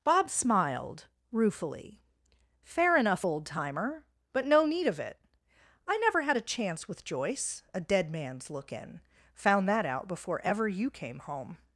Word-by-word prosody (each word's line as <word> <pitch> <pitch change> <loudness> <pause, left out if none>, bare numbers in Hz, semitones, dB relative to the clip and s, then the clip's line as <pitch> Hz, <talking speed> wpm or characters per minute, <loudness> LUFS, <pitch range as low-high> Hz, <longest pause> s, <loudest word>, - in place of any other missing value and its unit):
Bob 360 +5 +5
smiled, - - +1 0.3
ruefully. 225 -3 -2 0.6
"Fair 340 0 +5
enough, 205 - +3
old 155 -4 -1
timer. 160 - -4 0.3
But 265 0 0
no 300 +2 +7
need 335 +3 0
of - - 0
it. - - -8 0.7
I 390 +3 +2
never 440 -6 +4
had 290 -3 +2
a 235 - +1
chance 200 -8 -4
with 185 -5 -11
Joyce, 260 +3 -3
a 185 - -3
dead 180 -1 +1
man's 135 -4 -8
look 140 -1 -10
in. - - -12 0.4
Found 200 -1 +4
that 215 +1 +3
out - - -3
before 175 -1 -5
ever 220 +2 +1
you 215 +7 -2
came - - -11
home. - - -10
215 Hz, 165 wpm, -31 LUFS, -, 0.7 s, no